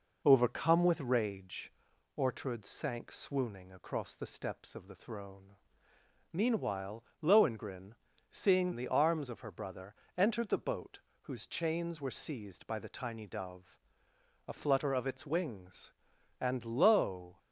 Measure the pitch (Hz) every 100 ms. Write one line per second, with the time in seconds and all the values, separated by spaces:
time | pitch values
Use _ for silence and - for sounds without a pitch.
0 | _ _ 147 135 120 - 160 165 175 165
1 | 127 123 107 98 92 - - _ _ _
2 | _ - 131 - 139 117 - - 143 120
3 | - - - 139 120 98 92 92 - 120
4 | 107 - 110 - 120 - - 113 98 95
5 | - 107 98 98 95 98 _ _ _ _
6 | _ _ _ 165 240 220 123 98 98 110
7 | _ _ 151 214 156 110 107 92 95 113
8 | _ _ _ - 208 185 180 120 127 131
9 | 156 160 127 113 110 95 98 90 95 _
10 | _ - 214 220 226 165 - 101 - -
11 | _ _ - 123 - - 165 165 170 165
12 | 139 - - 135 101 92 - 110 98 -
13 | 123 113 104 107 92 90 90 _ _ _
14 | _ _ _ _ - - 147 135 147 131
15 | 123 - 147 170 165 101 92 - - _
16 | _ _ _ _ 127 127 110 117 196 214
17 | 113 92 90 95 _